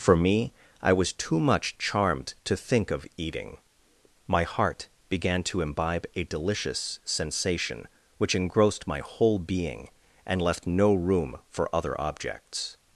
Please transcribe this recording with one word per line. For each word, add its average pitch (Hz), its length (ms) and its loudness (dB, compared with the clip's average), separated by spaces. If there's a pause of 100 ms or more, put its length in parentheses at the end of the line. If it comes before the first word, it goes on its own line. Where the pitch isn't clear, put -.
For 95 140 8
me, 101 360 2 (300)
I 92 120 4
was 92 200 2
too - 260 -2
much 131 380 2
charmed 87 560 0 (120)
to 101 120 0
think 113 320 0
of 73 160 -4 (120)
eating; 60 420 -8 (680)
my 85 160 2
heart 85 480 -2 (200)
began 90 340 0
to 90 180 -2
imbibe 80 540 -2
a 90 80 -2
delicious - 800 -4
sensation, - 840 -4 (300)
which 104 160 0
engrossed 101 540 2
my 73 140 -4
whole 110 360 2
being, 82 520 -4 (360)
and 92 160 0
left 85 240 0
no 101 300 4
room 87 420 0 (140)
for - 200 -2
other 78 300 -2
objects. - 760 -8 (180)